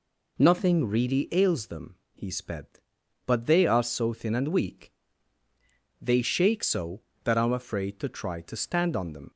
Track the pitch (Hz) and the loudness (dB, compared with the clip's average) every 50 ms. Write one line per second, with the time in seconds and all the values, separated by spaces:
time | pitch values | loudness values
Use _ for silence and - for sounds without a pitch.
0 | _ _ _ _ _ _ _ - 139 165 180 175 - 180 175 165 135 101 104 117 | _ _ _ _ _ _ _ 4 6 6 6 4 2 2 2 2 2 2 2 2
1 | 123 123 135 135 143 - 160 180 196 190 170 123 107 - - 78 73 - 90 _ | 2 2 0 0 0 0 0 2 2 2 0 -2 -4 -8 -10 -10 -10 -12 -16 _
2 | _ _ _ - - 95 87 - - - 87 78 73 _ _ - _ _ _ _ | _ _ _ -10 -8 -8 -8 -8 -8 -8 -10 -10 -10 _ _ -20 _ _ _ _
3 | _ _ _ _ _ - 123 117 117 135 156 180 190 143 110 120 120 - - - | _ _ _ _ _ -2 -2 0 2 2 4 4 4 4 4 2 0 -2 -4 -2
4 | 117 117 117 - - 113 110 120 135 151 175 185 110 87 - _ - _ _ _ | -2 -2 -2 -4 -4 -2 -2 -2 -2 0 0 0 -2 -2 -6 _ -20 _ _ _
5 | _ _ _ _ _ _ _ _ _ _ _ _ _ _ _ _ _ _ _ _ | _ _ _ _ _ _ _ _ _ _ _ _ _ _ _ _ _ _ _ _
6 | 117 120 123 127 120 - - - 175 208 226 214 - - - 101 85 82 92 - | 0 2 2 2 2 0 0 2 2 2 2 0 -4 -4 -2 -2 -4 -4 -8 -10
7 | _ _ _ _ _ - 113 117 117 120 123 123 - - - 101 95 98 - _ | _ _ _ _ _ 0 0 2 2 2 0 -2 -4 -4 -4 -2 -2 -4 -4 _
8 | - 135 - - - 95 87 85 - - - - - _ - 175 175 175 143 104 | -8 -6 -6 -6 -6 -6 -6 -6 -8 -10 -10 -10 -8 _ -2 -2 0 0 -2 -2
9 | 90 82 76 71 73 - _ | -4 -4 -8 -10 -14 -16 _